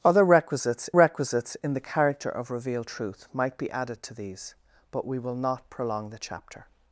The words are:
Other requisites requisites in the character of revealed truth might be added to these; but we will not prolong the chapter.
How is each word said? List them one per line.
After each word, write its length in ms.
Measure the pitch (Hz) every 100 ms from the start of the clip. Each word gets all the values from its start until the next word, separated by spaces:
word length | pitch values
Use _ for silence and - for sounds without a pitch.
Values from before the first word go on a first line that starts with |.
Other 200 | 170 185
requisites 640 | 185 170 - 143 120 120 -
requisites 640 | 175 165 - 135 120 - -
in 80 | 147
the 80 | 131
character 480 | - 160 147 139 -
of 220 | - 123
revealed 380 | 123 127 120 117
truth 400 | - 107 101 -
might 240 | 131 131 -
be 160 | 139
added 300 | 123 123 113
to 120 | -
these; 400 | 107 101 92 - _ _ _ _
but 140 | 131 -
we 120 | 131
will 180 | 123 123
not 340 | 131 127 _
prolong 400 | - 120 107 107
the 80 | 110
chapter. 500 | - 87 _ - - _ _